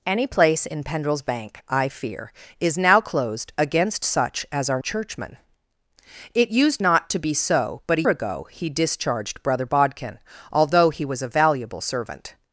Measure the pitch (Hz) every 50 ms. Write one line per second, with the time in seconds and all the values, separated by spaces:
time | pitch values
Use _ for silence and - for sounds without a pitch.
0 | _ 190 190 220 262 269 - - 170 160 160 - - 170 165 151 143 - 156 156
1 | 147 147 151 143 139 - 123 117 110 107 - - _ - 131 135 131 139 - -
2 | - 113 101 - 113 - _ - - - - _ 165 170 147 170 185 180 190 220
3 | 220 - - 151 127 113 107 113 - - - - 156 143 - 160 180 214 208 -
4 | - - - 156 127 - - - - _ - 143 135 135 135 131 - - - 220
5 | 220 - - - 101 - 135 - _ _ _ _ _ _ _ _ _ _ _ _
6 | _ - - - - - _ 233 240 - 214 247 285 302 285 - 196 180 170 -
7 | - _ - 170 151 156 151 - - - 180 143 113 120 - - _ - 165 156
8 | 160 240 165 - 117 101 90 69 - - - - 170 160 139 160 165 156 - -
9 | - 151 120 113 104 - - - _ 143 127 123 131 123 143 143 143 139 135 -
10 | 127 110 - - _ _ - - - - - 151 156 143 175 175 170 165 147 -
11 | 147 135 135 120 135 120 - 156 156 156 147 131 117 107 - 82 - - - 123
12 | 110 - 73 - _ - - _ _ _